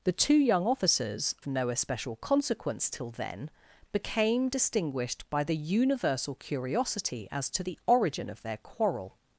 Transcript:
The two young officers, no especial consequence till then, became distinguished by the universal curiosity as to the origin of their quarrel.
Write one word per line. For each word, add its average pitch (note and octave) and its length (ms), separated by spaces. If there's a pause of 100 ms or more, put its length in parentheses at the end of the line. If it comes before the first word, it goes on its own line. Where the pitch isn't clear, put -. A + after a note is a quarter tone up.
The F#3 80
two - 240
young A3+ 300
officers, B2 800
no C3 240
especial A#2+ 480
consequence A3 720
till A#2+ 220
then, A2 400 (420)
became A3+ 560
distinguished D3 800
by D3 140
the D#3+ 120
universal E3 800
curiosity C3 960
as C#3 200
to - 120
the - 240
origin D#3 440
of - 120
their A2 160
quarrel. B2 580 (220)